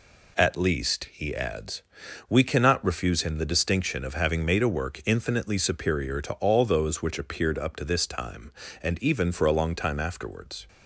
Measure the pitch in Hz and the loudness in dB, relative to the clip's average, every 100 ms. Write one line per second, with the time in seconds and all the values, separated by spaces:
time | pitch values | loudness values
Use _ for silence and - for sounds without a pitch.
0 | _ - - - 87 - 92 82 65 - | _ -20 -6 2 2 4 0 2 -2 -4
1 | - - 76 - 62 52 53 - _ - | -6 -8 -6 -4 -6 -6 -10 -12 _ -20
2 | - - - 120 127 131 127 131 95 85 | -16 -16 2 4 4 4 6 4 2 2
3 | 92 85 82 78 76 80 - 95 - 65 | 0 0 0 -2 0 2 2 2 0 -4
4 | 65 67 78 82 80 98 120 80 65 - | -6 -2 0 0 2 2 2 0 -4 -6
5 | - 113 - 120 - 101 - 82 85 73 | 0 0 0 -2 -2 0 0 0 0 -2
6 | 67 69 - - 95 113 120 82 78 73 | -2 -4 -4 0 4 4 4 2 2 -2
7 | 80 - - - 80 73 76 - 73 87 | -4 -6 -8 -2 -2 0 -6 -6 -2 -2
8 | - - 58 50 57 - - - 80 87 | -2 -4 -8 -12 -16 -16 -18 -6 -4 -2
9 | 135 143 87 85 78 78 80 82 80 73 | -2 0 0 2 2 4 0 -2 -2 -2
10 | 80 - 50 50 - - - _ | -4 -6 -10 -12 -14 -16 -16 _